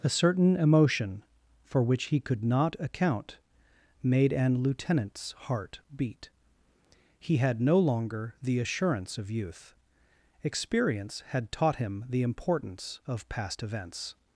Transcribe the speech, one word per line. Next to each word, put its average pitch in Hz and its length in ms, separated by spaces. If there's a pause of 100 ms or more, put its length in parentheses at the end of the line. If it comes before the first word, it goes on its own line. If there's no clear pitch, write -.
A 147 60
certain 180 460
emotion, 151 680 (440)
for 131 160
which 123 220
he 147 140
could 110 240
not 127 360
account, - 580 (640)
made 131 320
an 127 300
lieutenant's 135 720
heart - 460 (160)
beat: 127 360 (880)
he 165 180
had 123 240
no 151 160
longer 113 640
the 127 160
assurance 120 600
of 101 100
youth; 104 460 (680)
experience 147 840
had 123 240
taught 160 240
him 104 340
the 127 140
importance 120 840
of 120 240
past 101 320
events. 101 540 (200)